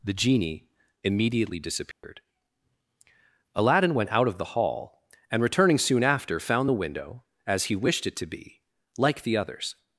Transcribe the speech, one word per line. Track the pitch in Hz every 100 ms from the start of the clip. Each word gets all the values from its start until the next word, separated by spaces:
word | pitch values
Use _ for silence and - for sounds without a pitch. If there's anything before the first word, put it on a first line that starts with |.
The | 101
genie | 98 123 131 82 78 _ _ _ _
immediately | 98 101 113 117 110 85
disappeared. | - - - - - - _ _ _ _ _ _ _ _ _ _ _ _ _
Aladdin | 101 110 175 180
went | 135 101
out | 110 123
of | 90
the | -
hall, | 120 95 60 67 _ _ _ _
and | 113
returning | 120 - 190 147
soon | - 127
after, | 127 139 - 82
found | - 120 135
the |
window, | 117 80 71 71 123 _ _
as | - 98
he | -
wished | 101 127 165 -
it | -
to |
be, | 80 78 - _ _ _ _ -
like | 139 147
the | - 110
others. | 95 - - - _